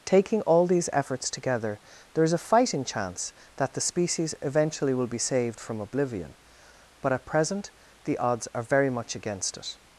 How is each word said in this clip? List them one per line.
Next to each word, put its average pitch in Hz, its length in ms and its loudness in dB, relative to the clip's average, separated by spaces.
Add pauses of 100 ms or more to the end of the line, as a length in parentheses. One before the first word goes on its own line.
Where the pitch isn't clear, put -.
Taking 202 360 4
all 170 260 6
these 175 240 2
efforts - 380 -2
together, 113 500 -4 (340)
there 160 100 4
is 160 100 4
a 170 40 2
fighting 220 460 2
chance 95 500 -6 (240)
that 135 160 -2
the - 80 -4
species 165 600 -2
eventually 151 520 0
will 127 140 0
be 117 120 -6
saved 120 400 -2
from 113 200 -8
oblivion, 107 560 -4 (680)
but 131 120 0
at 123 120 -4
present 196 460 0 (340)
the 151 120 0
odds 120 360 -2
are 120 100 -4
very 139 260 4
much 120 240 -6
against 101 440 -6
it. - 220 -14 (200)